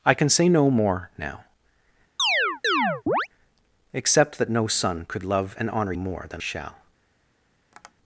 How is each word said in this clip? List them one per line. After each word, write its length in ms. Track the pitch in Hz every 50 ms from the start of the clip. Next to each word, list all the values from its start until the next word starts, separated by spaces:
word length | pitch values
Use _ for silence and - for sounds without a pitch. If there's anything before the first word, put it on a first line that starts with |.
| _
I 120 | 143 135
can 140 | - 156 143
say 200 | - - 170 180
no 220 | 175 156 143 139
more 400 | 131 113 107 101 92 87 87 - _ -
now, 220 | 78 71 69 - - _ _ _ _ _ _ _ _ _ _ _ _ _ _ - - - - - 640 784 1017 906 - 1077 1077 - 880 719 605 480 - - 508 855 - - _ _ _ _ _ _ _ _ _ _ _ _ -
except 420 | 131 - - - 156 147 147 -
that 120 | - 120 -
no 180 | 113 117 110
son 380 | 107 - - - 98 87 82 87
could 160 | - - 104 92
love 320 | 92 98 98 95 95 -
and 140 | - 113 113
honor 220 | - 113 107 95 90
more 300 | 87 92 92 87 78 - 80
than 120 | - 85
shall." 480 | - - - 82 71 - - - _ _ _ _ _ _ _ _ _ _ _ _ _ _ _ _ _ _ _ - - - _ _ _